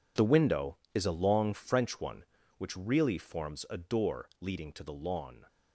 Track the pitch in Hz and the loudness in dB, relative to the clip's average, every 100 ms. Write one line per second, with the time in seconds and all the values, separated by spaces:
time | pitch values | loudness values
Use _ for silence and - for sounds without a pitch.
0 | _ - 110 156 151 73 71 - _ 104 | _ 2 6 6 6 2 -2 -8 _ -2
1 | 92 82 95 107 107 101 - 127 123 - | -2 2 4 4 2 -2 0 0 0 -4
2 | 69 52 - _ _ _ 92 92 98 143 | -8 -10 -20 _ _ _ -8 -6 0 2
3 | 147 85 - 85 76 73 - 98 85 113 | 2 0 -4 -6 -6 -8 -10 -10 -2 0
4 | 101 64 - _ 92 90 78 - 76 71 | 0 -2 -10 _ -6 -6 -8 -12 -12 -8
5 | 82 87 67 58 - _ _ | -4 -4 -6 -16 -20 _ _